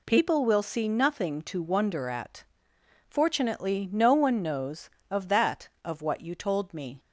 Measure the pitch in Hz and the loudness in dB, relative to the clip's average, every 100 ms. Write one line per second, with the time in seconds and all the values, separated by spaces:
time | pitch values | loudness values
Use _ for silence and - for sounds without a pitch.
0 | - 226 330 311 233 208 208 240 214 220 | 4 2 4 2 4 2 0 -4 -2 2
1 | 277 - 175 147 151 185 160 190 208 165 | 0 0 -4 -4 -6 -6 -2 0 0 -2
2 | 127 120 - - - _ _ _ _ _ | -4 -6 -8 -16 -20 _ _ _ _ _
3 | _ - 320 320 240 - 196 196 196 208 | _ 0 0 2 -2 -2 -2 -2 -2 4
4 | 233 294 277 233 165 139 135 156 - _ | 6 6 4 0 -2 -2 -4 -8 -16 _
5 | _ 196 185 202 180 - - _ 165 156 | _ -6 0 2 2 -2 -16 _ -10 -4
6 | 151 - 165 170 202 196 190 160 135 135 | -4 -4 -6 -6 0 0 -2 -8 -10 -12
7 | _ | _